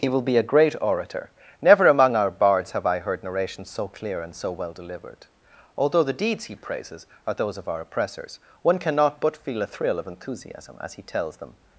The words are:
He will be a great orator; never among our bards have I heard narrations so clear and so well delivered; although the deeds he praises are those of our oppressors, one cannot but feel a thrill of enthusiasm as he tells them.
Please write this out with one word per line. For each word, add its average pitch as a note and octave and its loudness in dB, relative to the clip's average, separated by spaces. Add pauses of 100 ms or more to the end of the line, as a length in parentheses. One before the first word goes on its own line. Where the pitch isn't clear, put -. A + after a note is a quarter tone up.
He C3+ 0
will B2+ 0
be B2 2
a A2+ 2
great D3+ 6
orator; F2+ -2 (320)
never F#3 8
among C3+ 8
our G#2 4
bards F#2 4
have G2 -2
I F2+ 2
heard F2+ -4
narrations F#2+ -6
so G#2 -6
clear F#2+ -8
and E2+ -12
so F#2+ -6
well F2 -8
delivered; F2 -14 (500)
although D3 2
the C3+ -2
deeds A3 -4
he - -12
praises - -10 (220)
are G#2+ -2
those G#2 -2
of F#2+ -10
our E2 -4
oppressors, - -6 (240)
one F3+ 2
cannot D3 0
but D3+ 0
feel A2+ -6
a G2+ -2
thrill A2+ -2
of E2+ -10
enthusiasm - -12
as - -10
he - -16
tells E2+ -6
them. - -16 (220)